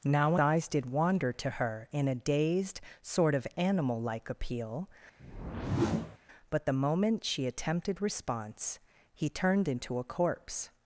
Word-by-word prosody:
Now 145 +3 +5
eyes 155 +2 +5
did 140 -5 -1
wander 160 -2 +3
to 125 +3 -4
her 110 -3 -3
in 145 -2 +1
a 130 - +1
dazed 155 +9 +1 0.2
sort 160 -5 +3
of 135 - -1
animal 170 -11 +1
like 115 0 -5
appeal, 125 - -6 1.6
but 155 -1 -1
the 145 - +3
moment 165 +11 +2
she 135 -4 0
attempted 175 - -2
response, 115 - -3 0.3
he 150 - -2
turned 185 +3 +3
into 125 -2 -2
a - - -6
corpse. 170 +4 -2
145 Hz, 140 wpm, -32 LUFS, 125-175 Hz, 1.6 s, Now